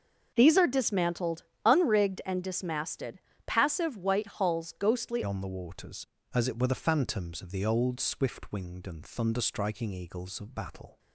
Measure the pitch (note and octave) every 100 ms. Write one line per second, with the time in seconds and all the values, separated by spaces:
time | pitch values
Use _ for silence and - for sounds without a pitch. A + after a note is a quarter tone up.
0 | _ _ _ - C4+ D#4 E4+ C4 - F#3+
1 | F3 E3+ F3 E3 _ _ A3 D#4 D#4 G#3+
2 | G3+ F#3+ - F#3 F#3 F3 F3 D3+ D#3+ -
3 | B2 - _ _ - A3+ C#4+ - E4 A3
4 | F#3 F#3+ - - F#3 E3 E3+ - G3+ A#3+
5 | - A#3 G2+ G2 F#2+ F#2 F2 - - -
6 | - _ _ B2 A#2+ A2 B2 C3 - D#3
7 | B2+ G#2 F2 E2 F2 F#2+ G#2 A2+ B2+ B2
8 | - - C3 - - G#2 F2+ F2+ F2+ E2
9 | - - A2+ A2+ - - G#2 G#2+ A2+ F#2
10 | F2 F2+ F#2 - G2+ - F#2 - - _
11 | _